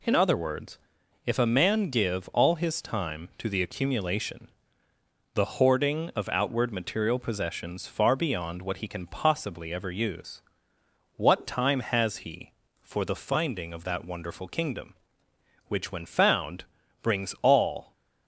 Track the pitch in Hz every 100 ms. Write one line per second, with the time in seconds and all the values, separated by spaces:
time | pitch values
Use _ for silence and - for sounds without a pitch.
0 | - 170 190 104 82 78 - - _ _
1 | _ _ - 120 117 123 185 220 190 120
2 | 92 92 - - 139 165 165 - - 107
3 | 85 78 87 - 110 98 90 - 135 123
4 | 92 101 - - - _ _ _ _ _
5 | _ _ _ - 98 - 131 127 143 151
6 | 165 - 98 92 101 117 120 101 87 110
7 | 107 123 - 101 85 - 87 90 - -
8 | 110 131 165 98 82 87 92 95 104 98
9 | 87 - 156 147 104 85 82 90 95 92
10 | 113 82 - - _ _ _ _ _ _
11 | _ - 113 196 - - 131 135 - 120
12 | 113 - - 80 - _ _ _ _ 202
13 | 90 98 - 143 165 95 82 85 92 87
14 | 80 87 85 - 92 - 165 101 - -
15 | _ _ _ _ _ _ _ 101 - 87
16 | 82 - 202 104 76 90 - _ _ _
17 | 117 98 98 - 127 135 90 73 - _
18 | _ _